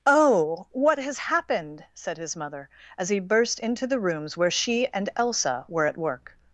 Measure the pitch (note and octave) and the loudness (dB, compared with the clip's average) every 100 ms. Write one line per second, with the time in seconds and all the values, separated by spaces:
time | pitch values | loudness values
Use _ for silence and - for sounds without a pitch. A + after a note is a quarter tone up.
0 | - D4 D4 G3+ D3+ E3 - C4 D4 C#4+ | 6 6 6 4 2 -4 -8 2 2 2
1 | C4+ C4+ - E4 - A3 D3+ D3+ - - | -2 -6 -2 -2 0 -4 -4 -14 -18 -12
2 | - D#3+ D#3+ E3+ D3 C#3+ C#3 _ - - | -10 -8 -8 -8 -10 -10 -16 _ -20 -8
3 | F#3 G3+ F#3 A3 A#3 - A3+ A#3+ B3+ C4 | -2 -2 2 2 2 -2 -4 -4 -2 0
4 | F#3 D#3 D3+ E3+ F3 E3+ - A#3 A#3+ G3+ | 0 -2 -6 0 2 2 0 0 0 -2
5 | G#3 - A#3+ A3+ C#3 B2 C#3 E3 D3+ C#3 | -4 -2 -2 0 -2 -2 -4 0 0 0
6 | D#3+ B2 - _ _ | -4 -4 -12 _ _